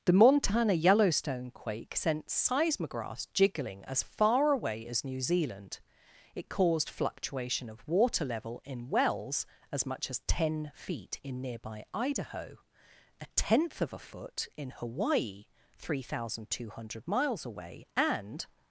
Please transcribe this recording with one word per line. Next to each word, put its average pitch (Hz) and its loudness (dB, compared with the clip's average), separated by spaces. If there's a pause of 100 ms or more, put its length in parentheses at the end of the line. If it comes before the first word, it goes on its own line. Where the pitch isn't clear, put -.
The 180 8
Montana 226 8
Yellowstone 160 4
quake - -8
sent - 0
seismographs 156 -2
jiggling 123 2
as - -2
far 247 2
away 117 -2
as 120 -4
New 131 -4
Zealand. 127 -2 (540)
It - -10
caused 165 2
fluctuation 127 -4
of 110 -14
water 185 2
level 117 -6
in 123 -8
wells 139 0 (260)
as 139 -2
much 131 -6
as - -8
ten 156 0
feet - -8
in 131 -4
nearby 117 -8
Idaho, 185 -4 (680)
a - -12
tenth 302 2
of 160 0
a - -8
foot - -8 (100)
in 135 -6
Hawaii, 123 -2 (320)
three 139 -4
thousand 117 -6
two 113 -6
hundred 113 -10
miles 240 -2
away, 95 -10 (100)
and 160 -2 (240)